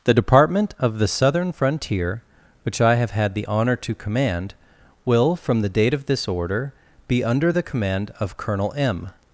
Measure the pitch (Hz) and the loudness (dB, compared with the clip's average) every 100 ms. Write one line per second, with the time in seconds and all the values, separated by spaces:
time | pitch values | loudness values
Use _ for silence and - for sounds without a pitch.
0 | - 117 - 127 156 185 214 - 123 110 | 4 2 6 6 6 2 -2 -2 -2 0
1 | 107 - 135 165 180 - 135 151 - 98 | 0 2 2 2 -4 -2 -2 -2 -4 -2
2 | 87 110 _ _ _ _ - - 117 120 | -2 -6 _ _ _ _ -8 2 2 4
3 | 117 107 104 101 - 107 120 120 - 107 | 0 0 -2 -2 -2 0 0 -2 -4 -8
4 | 101 113 135 87 95 - _ _ - _ | -4 -2 -2 -2 -6 -14 _ _ -20 _
5 | - 117 135 175 - 117 101 110 110 143 | 0 2 2 0 -2 0 0 0 0 0
6 | 139 135 - 90 87 104 139 _ _ - | -2 -4 -2 -4 -2 -4 -6 _ _ -20
7 | - 123 117 127 170 170 170 127 98 95 | -2 -2 0 0 2 0 -2 -2 -2 -2
8 | 101 - 101 - - 98 98 143 135 90 | -4 -6 -6 -6 -4 -2 -2 -2 -2 -2
9 | 92 - _ | -8 -16 _